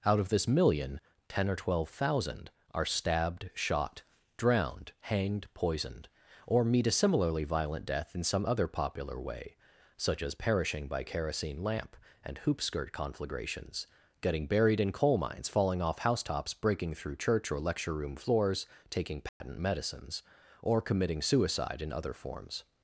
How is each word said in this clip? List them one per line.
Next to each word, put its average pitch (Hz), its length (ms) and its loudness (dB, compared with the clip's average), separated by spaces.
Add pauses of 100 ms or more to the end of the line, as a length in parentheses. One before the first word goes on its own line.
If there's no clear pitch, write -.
Out 107 160 6
of 95 100 0
this - 180 4
million 82 520 4 (280)
ten 98 200 0
or 98 80 2
twelve 85 320 0
thousand 139 640 -2 (220)
are 82 140 0
stabbed, 82 680 0
shot, - 480 -2 (340)
drowned, 113 680 0
hanged, 101 520 -2
poisoned, - 560 -2 (380)
or 120 180 4
meet 120 220 4
a 113 40 4
similarly 90 520 4
violent 78 420 -2
death 69 300 -4
in 87 80 -2
some 101 220 0
other 110 220 2
popular 67 540 -4
way, 65 340 -8 (420)
such 80 260 0
as 71 100 -4
perishing 82 560 0
by 67 160 -4
kerosene 78 580 -4
lamp 110 360 -4 (260)
and 71 160 -8
hoop - 220 0
skirt - 320 -4
conflagrations, 71 960 -6 (340)
getting 80 260 0
buried 107 320 6
in 98 140 2
coal 143 240 4
mines, - 320 -4
falling 92 320 2
off 82 180 0
housetops 101 540 -2
breaking 92 400 0
through 73 240 -8
church 113 340 2
or 73 80 -2
lecture 82 340 -2
room 71 220 -4
floors, 104 520 0 (220)
taking 80 300 -4
patent - 400 -10
medicines, 82 600 -4 (400)
or 113 200 2
committing 87 400 2
suicide - 600 2
in 78 100 -4
other - 220 -4
forms. - 500 -10 (200)